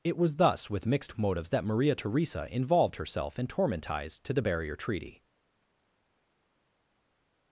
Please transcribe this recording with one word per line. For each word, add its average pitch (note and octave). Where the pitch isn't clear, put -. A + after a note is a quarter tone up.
It -
was D#3+
thus D#3
with G2+
mixed B2
motives F#2
that A#2+
Maria A#2
Theresa A2
involved C3
herself -
in B2
tormentize D#2+
to -
the C3+
Barrier E2
Treaty. -